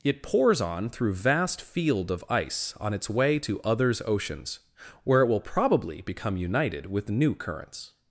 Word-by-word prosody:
It 140 0 0
pours 130 - +4
on 85 +6 -3
through 115 -4 -2
vast 155 - +2
field 145 - -1
of 90 -1 -4
ice - - -1
on 105 0 -4
its 100 - -4
way 135 +7 +3
to 110 -9 -4
others 115 +2 +1
oceans, 105 -3 -3 0.4
where 130 0 +6
it 130 - +6
will 110 -4 +2
probably - - +1
become 95 - -5
united 90 -3 -1
with 100 +2 -4
new 140 +8 +2
currents. - - -10
110 Hz, 170 wpm, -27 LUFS, 100-135 Hz, 0.4 s, where